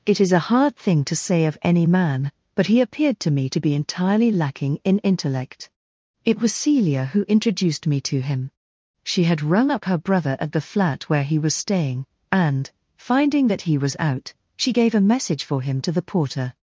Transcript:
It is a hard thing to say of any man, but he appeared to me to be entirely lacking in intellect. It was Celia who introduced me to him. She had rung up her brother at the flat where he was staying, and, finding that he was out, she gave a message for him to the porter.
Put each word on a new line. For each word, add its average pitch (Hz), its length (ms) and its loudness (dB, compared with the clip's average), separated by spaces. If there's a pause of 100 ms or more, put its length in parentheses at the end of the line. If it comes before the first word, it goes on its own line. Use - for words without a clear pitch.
It 202 160 2
is 190 120 4
a 175 180 2
hard 269 260 2
thing 160 300 0
to 165 100 -4
say 165 300 0
of 151 160 -4
any 175 240 2
man, 156 460 0 (240)
but 190 100 2
he 226 160 4
appeared 269 380 -2
to - 100 -2
me 139 200 0
to 170 100 -2
be 147 160 0
entirely 196 560 0
lacking 147 520 -2
in 190 160 2
intellect. 139 720 -4 (560)
It 220 160 2
was 226 140 0
Celia 160 580 0
who 202 140 2
introduced 202 580 0
me 143 160 0
to 139 200 -4
him. 135 280 -4 (540)
She - 220 0
had 165 180 0
rung 196 260 2
up 269 160 -4
her 180 140 0
brother 156 400 0
at 151 140 -6
the 156 80 0
flat 175 420 -2
where 147 200 0
he 151 140 0
was 151 160 0
staying, 135 540 -4 (240)
and, 143 400 0 (260)
finding 277 520 0
that 202 160 -2
he 156 140 0
was 139 220 -2
out, 143 360 -4 (220)
she - 160 -2
gave 233 240 2
a 214 60 4
message 196 440 0
for 135 180 -2
him 135 180 -4
to 170 120 -4
the 175 100 0
porter. 131 540 -4 (180)